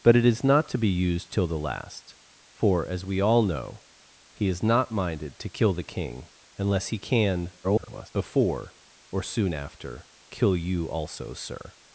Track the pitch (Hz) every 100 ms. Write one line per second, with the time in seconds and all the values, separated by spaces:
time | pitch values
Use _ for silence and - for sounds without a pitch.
0 | 117 120 120 113 135 143 - 127 110 90
1 | 90 87 - - 85 78 73 50 50 -
2 | - - _ - - - 107 90 - 90
3 | 92 95 101 117 104 73 52 53 - -
4 | - _ _ - 98 90 110 117 123 110
5 | 90 78 76 - 98 - 110 87 82 -
6 | 76 60 - _ _ - 101 98 - 104
7 | - 120 104 90 87 - 95 104 - -
8 | 95 104 - 143 101 67 50 - - -
9 | _ 95 - - 98 76 71 - 69 62
10 | - - _ - 110 90 85 90 82 80
11 | 78 - 55 - - - - - -